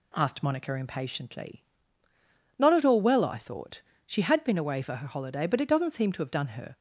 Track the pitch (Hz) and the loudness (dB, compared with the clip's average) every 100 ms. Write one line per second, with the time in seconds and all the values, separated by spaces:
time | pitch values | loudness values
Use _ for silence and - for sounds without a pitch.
0 | _ - 143 - 143 131 - 135 131 135 | _ -2 -2 0 -4 -4 -6 -6 -6 -6
1 | 131 - 123 - - - _ _ _ _ | -6 -8 -10 -10 -12 -14 _ _ _ _
2 | _ _ _ _ _ - 285 339 277 233 | _ _ _ _ _ 4 6 6 6 6
3 | 208 262 151 - - 95 - - _ _ | 6 4 2 -4 -10 -10 -10 -16 _ _
4 | _ - 165 311 262 185 147 135 131 123 | _ -2 2 2 2 -2 -2 -4 -4 -8
5 | 143 139 131 139 170 240 285 311 339 - | -6 -8 -6 -4 0 0 2 2 2 0
6 | 190 180 147 151 143 110 - - | -2 0 -2 -2 -2 -6 -12 -14